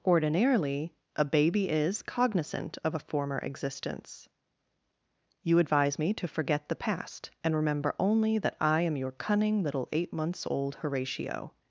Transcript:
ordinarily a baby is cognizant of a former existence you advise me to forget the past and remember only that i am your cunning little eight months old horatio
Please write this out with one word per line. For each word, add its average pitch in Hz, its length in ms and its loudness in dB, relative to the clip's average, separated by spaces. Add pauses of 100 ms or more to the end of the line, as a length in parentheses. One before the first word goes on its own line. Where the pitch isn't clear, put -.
ordinarily 160 880 2 (220)
a 147 100 2
baby 165 440 2
is 156 320 0
cognizant 196 840 -2
of 156 120 -2
a 160 40 -2
former 139 400 -2
existence - 880 -8 (1120)
you 165 160 6
advise 143 400 2
me 165 140 0
to 180 140 -4
forget 147 420 -2
the 165 60 0
past - 560 -6 (120)
and 160 120 2
remember 151 440 0
only 220 400 2
that - 220 -2
i 156 200 4
am 165 140 0
your 131 160 -2
cunning 208 520 0
little 139 280 -2
eight 170 220 -2
months 160 340 -2
old 139 280 0
horatio - 760 -4 (160)